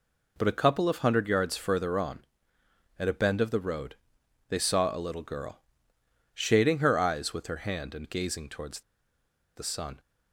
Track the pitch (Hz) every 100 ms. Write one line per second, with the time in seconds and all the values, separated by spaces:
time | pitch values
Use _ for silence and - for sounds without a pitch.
0 | _ _ _ _ 107 - 139 139 175 -
1 | 123 113 104 98 90 - - 92 87 92
2 | 80 - _ _ _ _ _ _ _ -
3 | 92 90 101 101 113 113 90 78 67 -
4 | _ _ _ _ _ 90 - 98 92 80
5 | 85 82 80 71 69 - _ _ _ _
6 | _ _ _ - - 110 120 160 147 90
7 | 90 76 - 85 - 80 104 90 71 76
8 | 78 92 90 82 73 - 76 80 _ _
9 | _ _ _ _ _ - - - 76 67
10 | _ _ _